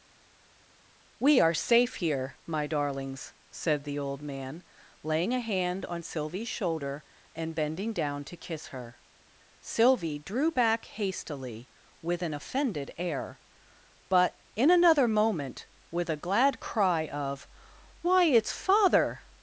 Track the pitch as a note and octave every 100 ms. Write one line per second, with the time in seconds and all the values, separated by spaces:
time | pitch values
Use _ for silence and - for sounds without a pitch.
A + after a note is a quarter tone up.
0 | _ _ _ _ _ _ _ _ _ _
1 | _ _ C4+ C#4+ E3 E3 - A#3 B3 -
2 | E3 C#3 C3 - - D#3 D3 D3+ C#3+ C#3
3 | C3+ C3+ - _ _ - E3+ D3 D3 C#3+
4 | C#3 C#3 D3 C3+ C3 E3 - - - _
5 | D#3 D#3 F#3+ B3+ A3+ F#3+ F3+ F#3 - E3+
6 | E3 E3 D3+ F3+ A3+ - F#3 D#3+ C#3 C#3+
7 | _ _ _ - E3 D#3+ D3+ D#3+ G#3+ G3
8 | D3 C#3+ C#3+ F3 - D#3 - C3 A#2+ -
9 | _ _ _ _ _ _ - - A#3+ B3
10 | E3+ D3 - A3 D#4+ D4 A#3 A3+ - -
11 | G3 - - C#3 B2+ A2+ B2+ _ _ _
12 | E3 F3 E3+ D3 - C4 C#4+ D#3 C#3 -
13 | F3+ C#3+ G#2 C3 _ _ _ _ _ _
14 | _ F#3 F3+ - _ - C#4+ F4+ E4+ D4+
15 | A#3+ G#3+ A3 F3+ C3+ - - _ _ E3+
16 | D#3+ D3+ F3 G3+ C4+ B3+ - A3+ F#3+ E3
17 | D#3+ D3 C#3 C#3 - - - - - -
18 | E4+ F#4 E4+ A#3+ - - - G#4 G4 G3
19 | C3 B2+ - -